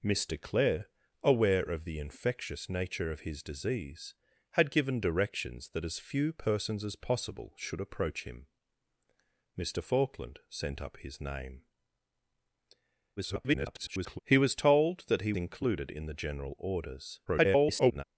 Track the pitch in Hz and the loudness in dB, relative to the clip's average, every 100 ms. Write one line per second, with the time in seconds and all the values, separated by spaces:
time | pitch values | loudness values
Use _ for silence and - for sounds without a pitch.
0 | 107 98 - 78 - 110 131 85 - _ | 2 0 0 -6 -2 2 4 2 -4 _
1 | _ _ 156 120 104 92 - 82 85 76 | _ _ 4 6 6 4 2 -4 -4 -6
2 | 71 - 123 - - 71 - 90 92 - | -6 -4 -4 -4 -8 -8 -4 -4 -2 -2
3 | 82 78 80 73 - 69 104 123 71 71 | -4 -4 -6 -8 -8 -6 -4 -4 -6 -12
4 | - _ _ _ _ - 156 151 135 127 | -16 _ _ _ _ 2 4 4 2 2
5 | 98 82 101 - - 62 - 85 80 - | 2 2 0 -2 -8 -10 -8 -4 -4 -6
6 | - 139 151 160 - 107 - 107 104 - | -4 -2 -2 -2 0 0 0 -4 -4 -8
7 | - 123 - 62 55 - - - 101 - | -2 -2 -2 -10 -14 -12 -8 -6 -6 -2
8 | 85 - - 60 64 _ _ _ _ _ | -4 -4 -10 -14 -18 _ _ _ _ _
9 | _ _ _ _ _ - 87 - - 127 | _ _ _ _ _ -8 -4 -4 0 2
10 | 135 - 64 65 _ - 73 71 69 - | 2 -2 -12 -12 _ -6 -6 -4 -8 -10
11 | 69 - 69 69 65 64 _ _ _ _ | -14 -8 -8 -6 -10 -14 _ _ _ _
12 | _ _ _ _ _ _ _ _ _ _ | _ _ _ _ _ _ _ _ _ _
13 | _ 101 - - 127 151 - - - 196 | _ -10 -6 -6 0 0 -2 -8 -8 -6
14 | 185 - - 135 135 - 151 147 160 180 | -6 -10 4 4 4 4 6 6 4 -2
15 | - 110 104 95 87 - 127 82 67 76 | 0 0 2 -2 -4 -2 -2 0 -4 -6
16 | 78 73 76 71 69 - 92 92 - 65 | -8 -6 -4 -4 -6 -6 -4 -4 -4 -10
17 | - - - 82 98 98 147 - 127 69 | -14 -14 -2 4 6 6 4 6 4 4
18 | 69 | -10